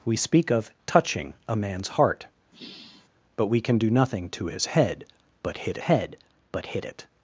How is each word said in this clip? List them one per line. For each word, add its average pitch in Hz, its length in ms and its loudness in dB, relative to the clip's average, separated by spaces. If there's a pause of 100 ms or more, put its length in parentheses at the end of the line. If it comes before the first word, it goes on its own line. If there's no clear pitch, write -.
We 113 120 0
speak 165 340 2
of 113 220 0 (160)
"touching" 85 480 0 (120)
a 113 80 -4
man's 98 340 -4
heart, - 360 2 (1120)
but 110 100 0
we 113 160 2
can 120 160 2
do 110 100 2
nothing 113 420 2
to - 180 -6
his 87 180 -4
head 104 400 0 (360)
but - 160 -6
hit - 220 -6
head 120 380 0 (340)
but 92 160 -6
hit - 180 -6
it. - 200 -14 (180)